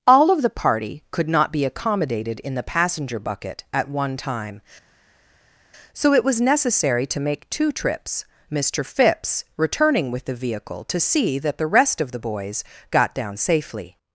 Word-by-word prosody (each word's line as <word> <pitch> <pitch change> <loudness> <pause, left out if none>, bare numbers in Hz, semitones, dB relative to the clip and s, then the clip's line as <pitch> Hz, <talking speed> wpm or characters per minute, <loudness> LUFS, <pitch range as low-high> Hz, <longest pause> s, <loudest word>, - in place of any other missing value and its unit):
All 275 +7 +9
of 365 -6 +3
the 235 - +3
party 110 - -1
could 165 -3 -2
not 155 -1 +3
be 150 -2 0
accommodated 130 - -2
in 135 -1 -7
the 125 - -3
passenger 165 -9 -1
bucket - - -8
at 140 - 0
one 140 -2 -3
time, 110 -7 -7 1.3
so 290 -1 +3
it - - +5
was 260 -3 +2
necessary 240 - +3
to 145 - -2
make 145 0 -4
two 305 0 0
trips, - - -3 0.2
Mister 145 -2 -1
Phipps - - +2
returning 160 - +2
with 125 +1 -6
the 130 - -4
vehicle 120 -4 -7
to 175 - -3
see 195 - +2
that 145 0 -3
the 155 - -1
rest 260 - +5
of 135 -5 -2
the 120 - -7
boys 105 -3 -5 0.3
got - - +3
down 100 -1 -6
safely. 110 - -2
145 Hz, 170 wpm, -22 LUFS, 120-195 Hz, 1.3 s, All